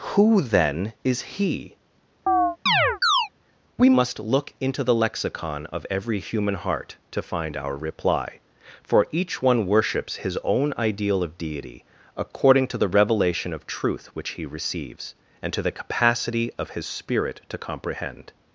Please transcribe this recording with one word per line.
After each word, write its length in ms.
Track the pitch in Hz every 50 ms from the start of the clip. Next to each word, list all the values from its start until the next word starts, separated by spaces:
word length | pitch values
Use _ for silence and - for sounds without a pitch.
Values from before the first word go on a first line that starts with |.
| - - -
Who, 260 | 202 208 226 226 202
then, 520 | 147 113 107 92 80 73 71 80 98 110 - _ _
is 180 | 131 123 - - - -
He! 380 | - 202 185 - - - - - _ _ _ _ _ _ _ _ _ _ 762 762 740 698 698 679 _ _ 1047 932 762 622 508 415 359 784 1077 1077 1017 906 807 _ _ _ _ _ _ _ _ _ -
We 100 | - -
must 300 | 262 254 123 - - -
look 340 | 110 110 123 139 - - _ _
into 220 | 131 135 131 -
the 100 | 127 123
lexicon 720 | 120 113 113 110 - - - 90 - - - 78 73 73 73 -
of 140 | - 85 76 -
every 300 | 98 98 104 117 110 101
human 340 | 95 - - 107 104 101
heart 460 | 98 87 - 95 82 - - - - _ _ _
to 100 | - 101
find 340 | - - - 85 80 78 76
our 220 | 73 69 71 69 71
reply; 640 | 76 78 - - - 92 82 71 64 - - - _ _ _ _ _ - - -
for 240 | _ - 117 110 - -
each 320 | - 170 185 - - -
one 280 | 127 127 123 117 104 90
worships 480 | 101 110 110 - - 76 - - -
his 200 | - - 98 87 90
own 320 | - - 101 123 143 147 -
Ideal 460 | - 113 110 101 98 104 101 98 95
of 160 | 90 78 80 -
Deity 460 | 85 78 76 71 65 64 60 60 _ _ _ _ _ - _
according 500 | - - _ - - - 135 131 131 131 127
to 100 | - 107
the 100 | 107 92
revelation 640 | 92 101 104 107 113 104 95 90 87 - - 90
of 160 | 82 76 _ -
Truth 480 | - - - 120 78 67 - - _
which 140 | - - -
he 160 | - - 80
receives, 680 | 71 73 78 - - - 85 73 62 60 - - - - _ _ _ _ _
and 120 | - 87
to 100 | - 110
the 80 | 85 90
capacity 800 | - - - _ - - 120 117 117 - - - 110 113 117 120 - -
of 120 | - -
his 180 | - 131 123 -
spirit 520 | - - - - 127 110 80 69 - - _ _
to 80 | - -
comprehend. 720 | - - 80 67 - 87 76 - - 69 60 - - - _ _ _ _